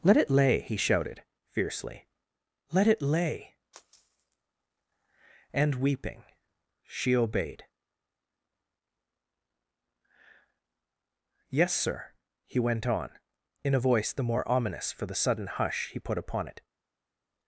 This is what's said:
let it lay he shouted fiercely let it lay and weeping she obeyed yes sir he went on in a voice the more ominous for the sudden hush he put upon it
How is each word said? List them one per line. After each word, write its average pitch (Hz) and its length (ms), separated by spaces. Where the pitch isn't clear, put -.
let 202 140
it - 140
lay 135 300
he 107 160
shouted 82 460
fiercely 78 560
let 190 160
it 214 160
lay 147 520
and 143 220
weeping 131 480
she - 340
obeyed 110 500
yes 160 240
sir - 400
he - 100
went 117 300
on 92 320
in 139 120
a 127 120
voice 117 240
the 131 120
more 117 260
ominous 117 420
for - 140
the 95 80
sudden 107 320
hush - 460
he - 80
put 107 180
upon 90 300
it - 160